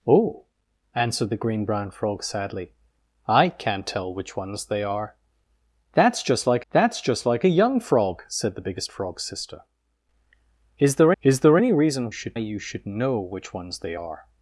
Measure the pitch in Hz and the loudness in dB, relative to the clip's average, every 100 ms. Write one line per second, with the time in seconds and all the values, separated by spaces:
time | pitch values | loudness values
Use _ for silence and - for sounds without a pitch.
0 | - 160 226 - _ _ _ _ _ 120 | 6 4 4 -6 _ _ _ _ _ -4
1 | 120 - 107 110 117 107 104 104 101 - | -2 -2 -4 -2 -2 -2 -2 -4 -6 -4
2 | 107 101 - 104 98 98 90 _ _ _ | -4 -4 -6 -6 -6 -8 -12 _ _ _
3 | _ _ - 113 175 - 113 98 95 104 | _ _ 2 4 2 0 -4 -4 -4 -6
4 | 92 92 95 - 95 101 - 104 101 101 | -6 -8 -8 -8 -8 -10 -4 -4 -2 -4
5 | 107 _ _ _ _ _ _ _ _ - | -6 _ _ _ _ _ _ _ _ 4
6 | 226 - - 123 - 123 - 156 226 - | 4 2 0 0 2 0 2 2 2 0
7 | - 117 123 120 190 170 226 262 - 127 | -2 0 0 2 4 4 4 2 2 2
8 | 98 87 - - 107 - 98 95 - - | 2 -4 -10 -4 -4 -4 -8 -8 -10 -8
9 | 92 85 - - - 80 _ _ _ _ | -8 -8 -12 -12 -14 -16 _ _ _ _
10 | _ _ _ _ _ _ _ _ 143 139 | _ _ _ _ _ _ _ _ 2 6
11 | 160 190 135 135 156 165 247 160 156 135 | 4 6 2 4 6 6 4 4 2 0
12 | 117 - - 117 110 104 - - 104 101 | -6 -8 -8 -6 -6 -6 -8 -10 -8 -4
13 | 135 120 90 95 - 95 87 - 82 85 | -2 -2 -4 -10 -10 -10 -10 -10 -8 -8
14 | 85 78 _ _ | -8 -12 _ _